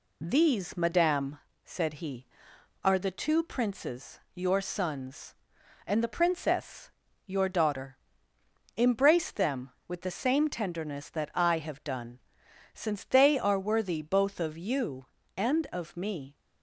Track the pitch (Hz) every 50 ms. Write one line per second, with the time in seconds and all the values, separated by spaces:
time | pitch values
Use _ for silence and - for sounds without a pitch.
0 | _ _ _ _ 160 170 208 294 339 320 254 202 180 - - 175 170 170 165 175
1 | 165 160 147 143 139 139 151 - _ _ _ _ _ - - - 165 156 151 139
2 | 170 151 131 120 - _ _ _ - - - - _ _ _ _ - 190 190 185
3 | 180 190 - - - - 311 330 330 - - - 233 208 196 - - 151 120 131
4 | - - - - _ _ _ 175 180 180 190 196 185 - - - 185 165 147 135
5 | 131 131 131 - - - - _ _ _ _ _ _ - - - - - 202 226
6 | 226 233 - - 339 359 370 - - 190 143 101 - - - - - - _ _
7 | _ _ _ _ _ - 185 196 190 185 180 185 160 151 139 135 135 135 131 _
8 | _ _ _ _ _ _ _ _ _ _ _ _ _ _ _ - 240 247 233 -
9 | 262 294 339 349 - - - - 190 151 139 127 127 139 _ _ _ - 180 175
10 | - 185 - - - 254 262 294 302 294 - - 214 180 170 170 156 151 143 143
11 | - - - 160 151 - - - 175 170 170 160 139 160 139 - _ 151 131 123
12 | 117 120 120 127 _ _ _ _ _ - - - - - _ - - 220 208 196
13 | - _ - 262 269 294 302 254 - 202 202 196 190 208 214 226 208 185 170 156
14 | 151 156 190 196 196 196 - - 170 156 156 165 175 208 254 277 247 160 131 131
15 | 131 _ _ _ _ _ _ - 202 247 294 330 302 - - 180 165 - - 170
16 | 185 214 208 156 135 139 _ _ _ _ _ _